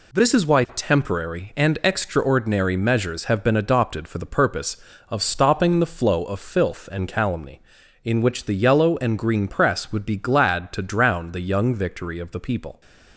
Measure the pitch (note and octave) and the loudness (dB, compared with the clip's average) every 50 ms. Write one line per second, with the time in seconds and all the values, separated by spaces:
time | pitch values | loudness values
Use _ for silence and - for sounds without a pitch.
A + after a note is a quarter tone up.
0 | _ _ - E3+ A#3 A#3+ - A#3+ E3+ D3 D3+ C3+ B2 - - - - - D3 C#3+ | _ _ 0 2 4 4 4 2 4 4 4 4 4 2 -4 -10 0 2 2 2
1 | C3+ - F#2 E2+ E2 E2 E2 F2 F#2+ G#2 - C#3+ D3 D#3 D3+ - - F#3+ F#3+ - | 2 0 -2 -4 -2 -6 -8 -10 -10 -10 -2 0 2 2 2 2 0 0 0 -2
2 | - - - C3+ - C3+ C3+ C3 A2 A2 G#2 G2 F#2+ F#2 F#2 F#2 G2 A#2 B2+ A#2 | -6 0 0 0 2 4 2 2 2 0 0 2 2 2 0 0 2 2 2 0
3 | G2 F2 E2 E2+ - - A#2 G#2+ - A#2 A2 G#2+ G2+ - B2+ B2 A2+ - - D#2 | 0 -4 -6 -8 -2 -2 -2 0 2 2 2 2 2 2 2 2 2 0 -4 -10
4 | D#2 - - F2 E2 - - - C#3 A#2+ - D#2 C#2 - - - - - - - | -10 -8 -10 -10 -8 -4 0 2 2 2 0 -4 -6 -6 -8 -8 -16 -20 -20 -20
5 | _ _ A2+ G#2+ - - - - C3 C#3 D#3 D#3 F3+ F3 F3 E3+ E3+ - - - | _ _ -4 -2 -2 -2 2 4 4 4 4 4 2 2 2 2 0 -2 -2 0
6 | B2 A2 F2+ E2+ F2 - G2+ F#2+ - - - - E3 F2 E2 - - - F#2+ G2 | 2 2 2 2 -2 -6 -8 -10 -10 -2 0 0 0 0 -2 -8 -14 -10 -6 -6
7 | F#2 F2 - A#2 A2 G2 F2 D#2+ D#2 C#2 C#2+ - _ _ - - _ _ _ _ | -6 -4 -2 -2 -2 0 -2 -6 -8 -14 -18 -20 _ _ -20 -20 _ _ _ _
8 | _ A#2 A2+ A#2 A2+ B2 A#2+ - - - G#2 F#2+ G#2+ B2 C#3 D3+ D#3+ E3+ E3+ - | _ -2 0 2 2 2 0 0 -4 -4 -2 2 4 4 4 6 4 2 2 0
9 | B2+ A#2 A2 G2+ A2+ A2+ A2+ G#2+ G2+ F#2+ - - F3+ B2+ F2+ - - - - A2 | -2 -2 -2 0 0 0 0 0 0 -2 0 2 2 2 2 -2 -6 -6 -6 -6
10 | G2+ - G#2 G2 - A#2+ C3 C#3+ C3+ G2 F2 F2 F2 - - - F#2+ F#2 G2+ G#2 | -4 -4 -6 -4 -2 0 2 2 4 2 0 -2 -6 -8 -8 -8 -8 -4 0 2
11 | B2 B2 F#2+ E2+ E2+ E2+ F2 F2+ F2+ F#2 F#2+ G2 G#2+ B2+ B2 G#2 F#2+ E2+ - - | 2 2 2 -2 -6 -8 -8 -8 -4 0 0 2 2 0 0 -2 -4 -4 -4 -8
12 | F2+ E2+ E2 E2+ E2+ E2+ - F2+ - - A#2+ F#2 - D#2 - _ _ - - _ | -10 -8 -8 -8 -10 -8 -10 -10 -6 -6 -6 -6 -6 -12 -16 _ _ -20 -20 _
13 | _ _ - | _ _ -20